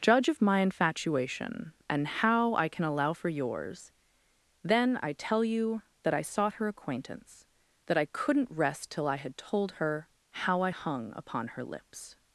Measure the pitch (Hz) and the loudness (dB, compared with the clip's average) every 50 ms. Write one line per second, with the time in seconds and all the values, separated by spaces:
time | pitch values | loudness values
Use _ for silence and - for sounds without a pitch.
0 | - 220 226 262 254 - 302 - 214 202 196 196 190 190 - - 180 160 156 - | 8 8 6 6 6 2 2 4 4 4 4 4 2 2 2 2 2 2 2 -2
1 | - 165 151 131 127 135 - - - - - - - 160 _ _ _ - 151 147 | -4 0 0 0 0 -2 -6 -8 -8 -8 -8 -10 -12 -14 _ _ _ -2 -2 -2
2 | 147 - - - - 226 233 233 233 233 226 - 160 160 - - 170 156 147 147 | 0 -2 0 2 4 4 4 4 2 2 2 2 0 0 -2 -2 -2 0 2 2
3 | 143 151 165 - - 175 160 143 135 120 110 80 73 - 180 - - - _ _ | 0 0 0 -2 -4 -4 -2 -2 -2 -2 -4 -4 -6 -8 -10 -14 -18 -20 _ _
4 | _ _ _ _ _ _ _ _ _ _ _ _ - 170 214 233 247 254 254 - | _ _ _ _ _ _ _ _ _ _ _ _ 0 2 2 4 4 2 2 2
5 | - 151 147 - - - 220 220 226 226 226 226 226 220 226 220 _ _ _ _ | 0 0 -2 -6 -2 0 0 2 2 2 0 0 0 0 -2 -4 _ _ _ _
6 | - 160 156 156 160 - - - 202 214 - - 214 214 208 - - - 131 117 | 0 0 0 0 -2 -2 0 0 0 0 0 -2 -4 -4 -4 -6 -6 -6 -6 -6
7 | - - 101 - - - - - - _ _ _ _ _ _ _ _ - 175 160 | -6 -10 -14 -14 -16 -20 -20 -20 -20 _ _ _ _ _ _ _ _ 0 2 2
8 | 151 - - - - - 294 285 254 - 165 156 156 139 147 - - _ - - | 2 0 -4 -2 0 2 2 2 2 0 0 0 0 0 0 -4 -14 _ -6 -2
9 | 147 143 139 139 143 143 139 - - - - 202 202 190 - - 160 156 151 156 | -2 -2 -2 -2 -6 -10 -10 -10 -8 -4 -2 -2 -2 -2 -2 -2 -2 -2 -2 -4
10 | 160 _ _ _ _ _ - - - 190 185 180 185 185 180 - - 165 143 127 | -8 _ _ _ _ _ -10 -4 0 0 2 2 2 0 -2 -4 -4 -4 -4 -4
11 | 113 107 - - - - - 127 113 117 - 127 127 - - - _ _ - - | -6 -8 -10 -12 -12 -6 -6 -6 -6 -6 -8 -10 -10 -8 -10 -12 _ _ -18 -18
12 | - - - _ _ _ | -18 -18 -20 _ _ _